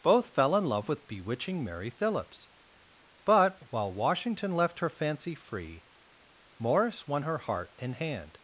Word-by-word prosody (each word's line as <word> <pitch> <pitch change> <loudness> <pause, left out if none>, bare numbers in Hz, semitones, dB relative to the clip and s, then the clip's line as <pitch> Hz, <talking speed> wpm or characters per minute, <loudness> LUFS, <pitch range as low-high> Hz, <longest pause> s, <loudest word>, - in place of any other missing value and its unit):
Both 245 0 +6
fell 135 +4 +4
in 205 -2 +4
love 105 -8 -1
with 145 -1 -3
bewitching 120 - -4
Mary 100 +2 -6
Phillips. 215 - -3 0.7
But, 190 -5 +6
while 105 -6 -2
Washington 185 - 0
left 170 0 +2
her 170 - +1
fancy 155 +2 -3
free, 85 - -11 0.7
Morris 200 - +2
won 145 0 -1
her 160 -1 -2
heart - - -4
and 125 0 -5
hand. 125 - -6
150 Hz, 150 wpm, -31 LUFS, 115-185 Hz, 0.7 s, Both